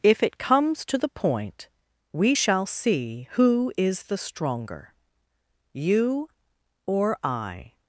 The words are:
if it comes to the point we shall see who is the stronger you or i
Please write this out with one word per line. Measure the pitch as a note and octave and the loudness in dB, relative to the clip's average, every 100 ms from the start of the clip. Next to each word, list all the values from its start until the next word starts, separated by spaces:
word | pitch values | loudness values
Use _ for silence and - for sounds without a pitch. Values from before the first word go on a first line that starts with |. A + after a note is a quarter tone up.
if | G#3 A3 | 6 4
it | A#3 - | 2 -2
comes | - C4+ D4+ D#4 | 2 2 4 -2
to | - C4 | -4 -2
the | D4 | -2
point | - F3+ A#2 G#2 - - _ _ _ _ | -2 0 0 -4 -12 -20 _ _ _ _
we | D3+ G#3+ | 0 2
shall | C#4 - F#3+ | 2 2 0
see | G3 - A#3+ D#3+ A#2 A#2 B2+ | -2 -4 0 0 -2 -8 -6
who | - B3 A#3+ B3 - | 2 4 4 0 0
is | F#3+ F#3 | 0 -2
the | - G3 | -6 -8
stronger | - - D3+ A#2+ A2 D2+ - _ _ _ _ _ _ _ _ | -8 -6 -4 -4 -6 -12 -14 _ _ _ _ _ _ _ _
you | - D#3+ G#3+ A#3+ C#4 D#4 _ _ _ _ _ | -6 0 2 2 -2 -6 _ _ _ _ _
or | - G3 G#3 - | -4 0 0 -2
i | C#3 A#2+ G#2 F2 - _ | -2 -4 -6 -8 -14 _